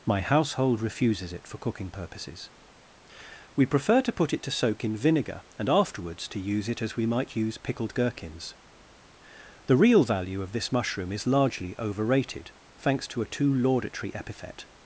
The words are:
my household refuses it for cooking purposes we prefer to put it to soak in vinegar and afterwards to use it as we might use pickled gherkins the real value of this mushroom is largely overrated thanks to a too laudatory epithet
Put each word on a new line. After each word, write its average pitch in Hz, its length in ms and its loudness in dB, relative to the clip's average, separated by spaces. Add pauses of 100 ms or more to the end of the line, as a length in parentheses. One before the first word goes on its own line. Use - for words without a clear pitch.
my 101 160 2
household 131 600 2
refuses 107 500 0
it 87 160 -12
for - 120 -12
cooking 98 320 -6
purposes - 580 -12 (1040)
we 139 100 6
prefer 175 360 4
to 254 100 0
put - 220 0
it - 100 -4
to 135 80 -6
soak 110 320 0
in 107 120 -2
vinegar 117 480 0 (160)
and 110 100 -2
afterwards 101 600 0
to 107 100 -6
use 101 280 -2
it 117 140 -4
as 110 140 -4
we 113 100 0
might 113 300 -2
use 110 220 -2
pickled - 360 -6
gherkins 85 640 -4 (1120)
the 131 100 6
real 214 260 8
value 98 380 0
of 95 120 -6
this 113 180 -4
mushroom 101 400 -2
is 104 160 -4
largely 123 500 2
overrated 110 760 -2 (260)
thanks 135 320 0
to 120 120 -4
a 104 60 -2
too 143 260 2
laudatory 127 640 0
epithet - 500 -12 (200)